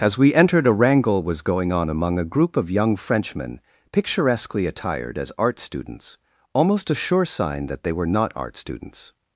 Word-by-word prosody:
As 105 +1 +2
we 140 +2 +6
entered 170 -1 +5
a 120 - +6
wrangle 120 -3 +4
was 80 -2 -5
going 90 0 -1
on 85 -2 0
among 85 +3 -2
a 85 - -2
group 160 - 0
of 85 - -1
young 105 +2 +2
Frenchmen 85 - -4 0.3
picturesquely 170 - 0
attired - - -6
as - - -6
art - - 0
students - - -9 0.4
almost 190 +4 +2
a 155 - +2
sure 180 +8 +1
sign 70 - -3
that - - -9
they 85 - -2
were 85 +1 -3
not 105 +6 0
art - - -9
students. - - -11
105 Hz, 185 wpm, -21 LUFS, 85-140 Hz, 0.4 s, we